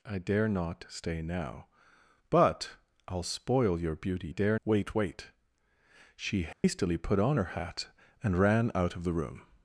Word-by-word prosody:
"I 100 - -6
dare 100 +4 +2
not 90 -5 -3
stay 80 -1 -5
now. 80 -5 -6 0.6
But - - +4 0.3
I'll 90 -1 -5
spoil 110 +1 +1
your 80 -2 -2
beauty 90 +1 -5
dare. 105 +8 +1
Wait 105 -2 +1
wait!" 105 -6 -2 0.9
She 100 -3 -1
hastily 90 - 0
put - - 0
on - - +4
her - - 0
hat - - -5 0.4
and 90 - +1
ran 110 +5 +5
out 90 -2 +1
of 90 - -9
the 90 0 0
room. 80 -6 -5
90 Hz, 155 wpm, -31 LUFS, 85-105 Hz, 0.9 s, ran